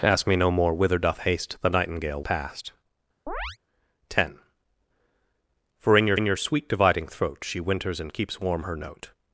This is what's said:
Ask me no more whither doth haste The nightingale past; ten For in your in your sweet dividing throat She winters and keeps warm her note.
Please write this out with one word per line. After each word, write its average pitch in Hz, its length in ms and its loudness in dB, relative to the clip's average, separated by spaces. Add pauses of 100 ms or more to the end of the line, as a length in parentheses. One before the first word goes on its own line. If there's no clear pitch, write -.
Ask 98 220 4
me 95 100 4
no 90 140 4
more 87 240 2
whither 90 240 2
doth 85 220 0
haste - 420 -2
The - 80 0
nightingale 82 520 -2
past; 73 520 -6 (1400)
ten - 300 -2 (1400)
For 107 160 6
in 107 100 6
your 98 120 4
in 107 100 2
your 98 120 2
sweet - 340 -4
dividing 90 380 4
throat - 360 -6
She - 160 -6
winters 90 400 -2
and 78 140 -10
keeps - 260 -6
warm 87 240 -2
her 85 120 -6
note. 76 340 -12 (240)